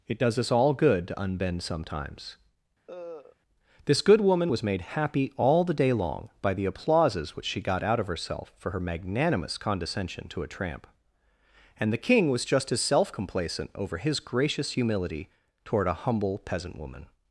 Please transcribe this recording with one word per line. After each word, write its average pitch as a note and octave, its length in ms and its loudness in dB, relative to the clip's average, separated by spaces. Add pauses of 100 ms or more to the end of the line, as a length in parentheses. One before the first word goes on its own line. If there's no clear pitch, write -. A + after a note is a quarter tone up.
It A2 120 -4
does A#2+ 200 2
us A#2+ 140 0
all C3 220 4
good G#2+ 340 4
to - 140 -6
unbend F#2 400 -2
sometimes. - 720 -8 (1500)
This D3 160 2
good G#3+ 200 8
woman F3 300 4
was A#2+ 140 0
made G2 300 -2
happy C#3+ 440 -2
all C#3+ 260 4
the F3 120 0
day C3 180 4
long F2 380 -2 (100)
by G2 140 0
the G2 100 -2
applauses G#2 720 2
which - 80 -12
she - 160 -4
got F#2 220 -2
out A2 160 2
of G2 80 -2
herself - 500 -6
for - 140 -6
her F#2 120 -4
magnanimous F#2 760 -2
condescension F#2 680 -4
to E2+ 160 -6
a - 40 -8
tramp; E2+ 380 -8 (960)
and A2 120 2
the A2 60 0
King G#3+ 320 4
was A#2+ 160 0
just - 260 2
as A#2+ 80 0
self D#3+ 320 2
complacent F2+ 600 -4
over G2+ 240 -6
his C#3+ 220 -2
gracious - 540 -2
humility F#2+ 560 -2 (340)
toward G2 240 2
a E2+ 160 -2
humble G2+ 340 0
peasant F2+ 400 -6
woman. C#2+ 300 -12 (220)